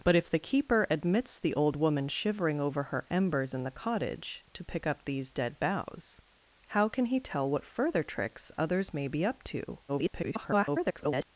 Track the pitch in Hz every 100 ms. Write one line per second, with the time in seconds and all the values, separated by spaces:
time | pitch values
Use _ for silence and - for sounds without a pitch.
0 | - 175 - 160 - 269 - 226 - 156
1 | 170 202 254 - 160 - 151 143 156 147
2 | 139 - 214 208 165 147 143 139 135 135
3 | - 180 190 147 131 131 127 - 226 226
4 | 127 - - - _ - 175 170 160 143
5 | - 135 131 - 120 - 160 185 - -
6 | - - _ _ _ _ - 208 214 -
7 | 240 262 262 147 135 143 - - 302 202
8 | 151 - 101 - - - 160 180 196 151
9 | 139 147 196 - - 117 - 120 - 139
10 | - - - - - 208 196 330 349 -
11 | - - -